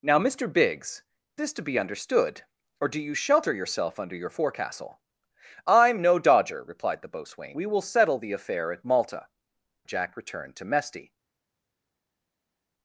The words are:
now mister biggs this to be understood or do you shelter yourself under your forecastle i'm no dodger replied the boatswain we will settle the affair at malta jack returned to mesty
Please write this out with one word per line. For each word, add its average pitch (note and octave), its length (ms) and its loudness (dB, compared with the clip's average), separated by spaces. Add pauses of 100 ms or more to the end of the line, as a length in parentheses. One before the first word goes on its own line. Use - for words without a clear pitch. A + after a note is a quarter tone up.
now D3 140 4
mister A#3+ 300 0
biggs G#2+ 560 0 (340)
this D4+ 160 -6
to - 80 -8
be C#3 180 -2
understood G2+ 640 -2 (380)
or C#3+ 80 -2
do D3+ 100 -6
you D3 140 -8
shelter C#4+ 400 2
yourself F2+ 440 -4
under F#2 160 -8
your F2 160 -8
forecastle - 720 -6 (640)
i'm A3+ 360 6
no F3 180 4
dodger G2+ 420 4
replied E2 400 -8
the E2 60 -18
boatswain D2+ 500 -12
we E3+ 100 -6
will G#3 180 0
settle F#3 360 2
the G#2+ 140 -6
affair F2 400 -4
at - 120 -12
malta B2 440 0 (540)
jack F2+ 340 -6
returned D#2+ 400 -12
to - 80 -14
mesty A#2+ 480 -4 (1700)